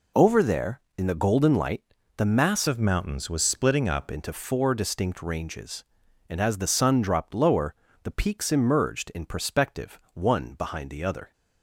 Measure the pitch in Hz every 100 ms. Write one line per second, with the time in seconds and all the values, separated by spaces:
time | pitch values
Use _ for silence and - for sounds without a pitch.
0 | _ - 190 226 143 76 71 127 _ -
1 | 92 82 98 123 151 120 67 101 _ _
2 | _ - 104 110 160 202 - 120 107 90
3 | 82 69 - 82 - - 131 143 113 69
4 | - 76 - - - 127 135 117 98 -
5 | 92 92 82 82 80 - - - _ _
6 | _ _ _ 85 107 104 92 - 131 131
7 | 98 82 - 101 165 101 73 _ _ _
8 | - - 202 214 - 147 120 147 69 55
9 | - 87 80 87 - - 139 - - -
10 | _ - 98 107 62 65 85 80 69 71
11 | 90 - - _ _ _